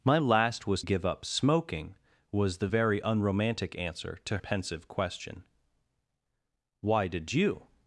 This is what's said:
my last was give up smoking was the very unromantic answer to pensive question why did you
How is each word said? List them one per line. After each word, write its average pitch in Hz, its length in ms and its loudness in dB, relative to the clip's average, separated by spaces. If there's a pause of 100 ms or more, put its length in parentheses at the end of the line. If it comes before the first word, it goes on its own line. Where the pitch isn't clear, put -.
my 139 140 6
last 117 480 2
was 95 160 0
give 95 220 0
up 87 220 -2
smoking 127 680 0 (360)
was 101 280 0
the 101 80 0
very 107 340 2
unromantic 104 800 0
answer 85 460 -8
to 104 140 -4
pensive 90 500 -6
question - 600 -6 (1400)
why 104 260 2
did 85 240 -6
you 160 340 0 (200)